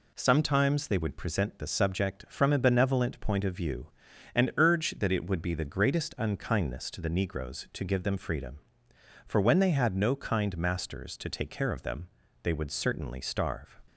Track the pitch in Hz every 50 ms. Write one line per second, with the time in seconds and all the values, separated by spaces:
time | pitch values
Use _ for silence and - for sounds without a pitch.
0 | _ _ _ - - - 127 127 120 - 135 139 139 139 143 147 - - 104 90
1 | 82 76 - - - 85 - - 101 113 - - - - - - 104 95 92 -
2 | 101 98 - _ - _ - - 139 139 147 135 120 123 123 120 127 131 135 127
3 | 123 123 - - - - 101 98 101 95 90 95 90 78 65 62 - - _ _
4 | - - - - - - - - 131 - - - 156 165 170 165 160 - - -
5 | 107 92 92 - - 92 98 82 85 90 82 76 78 73 - 95 101 123 151 170
6 | 147 - - - 117 110 101 - - - 117 104 87 67 62 71 - - - -
7 | 80 80 82 90 98 87 - 65 65 64 65 - - - - - 98 87 95 92
8 | 87 101 98 - - - 82 71 65 64 69 - _ _ _ _ _ _ _ _
9 | - - - - - - - 107 95 110 139 185 196 185 160 139 127 110 92 95
10 | 98 113 139 - - - 117 110 104 101 87 82 85 90 90 90 - - - 64
11 | 67 - - - - 78 - - - 73 - - 139 127 87 65 - 67 60 76
12 | 87 - _ _ _ _ _ _ - 87 80 73 78 71 - - - 127 120 -
13 | 71 62 60 65 - - - - 85 73 58 53 69 - - - - _ _